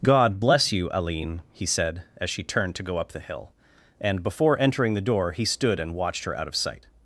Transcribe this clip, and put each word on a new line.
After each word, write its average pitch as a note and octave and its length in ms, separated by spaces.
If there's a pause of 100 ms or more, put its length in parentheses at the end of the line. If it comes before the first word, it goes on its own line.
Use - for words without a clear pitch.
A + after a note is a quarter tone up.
"God A#2+ 360
bless C3+ 320
you, F2+ 200
Aline," E2 500 (120)
he - 120
said, E2+ 380 (140)
as F#2 120
she - 140
turned F#2 320
to - 80
go F2+ 140
up E2 140
the D#2 80
hill, - 320 (480)
and F#2+ 240
before D3 360
entering C3 360
the G2+ 60
door G2 300
he A2+ 140
stood G#2 340
and E2 140
watched F2 300
her D#2 120
out D2+ 120
of - 80
sight. - 320 (180)